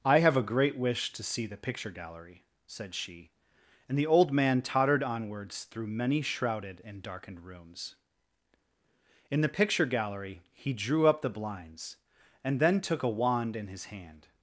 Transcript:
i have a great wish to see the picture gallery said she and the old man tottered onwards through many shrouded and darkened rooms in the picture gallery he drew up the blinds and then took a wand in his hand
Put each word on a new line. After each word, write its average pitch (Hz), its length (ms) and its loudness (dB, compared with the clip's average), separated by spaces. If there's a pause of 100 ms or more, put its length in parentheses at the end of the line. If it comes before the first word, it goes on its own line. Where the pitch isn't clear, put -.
i 139 160 8
have 165 160 8
a 131 60 6
great 127 340 2
wish 123 380 -2
to - 80 -12
see - 240 -6
the 104 120 -12
picture - 340 -8
gallery 85 520 -14 (220)
said 98 300 -12
she 85 340 -10 (580)
and 135 80 -2
the 143 120 2
old 160 240 6
man 135 320 4
tottered 135 400 2
onwards 104 640 -8
through 113 220 -8
many 123 360 -2
shrouded 107 600 -4
and 101 200 -14
darkened 92 380 -12
rooms 87 540 -16 (1300)
in 147 120 2
the 151 80 2
picture 190 360 2
gallery 101 580 -4 (100)
he - 180 -6
drew 127 340 2
up 156 160 6
the 131 80 -2
blinds 95 680 -10 (480)
and 135 160 0
then 180 180 4
took 170 240 -2
a 127 60 2
wand 117 480 0
in 104 100 -6
his 95 180 -10
hand 82 440 -16 (140)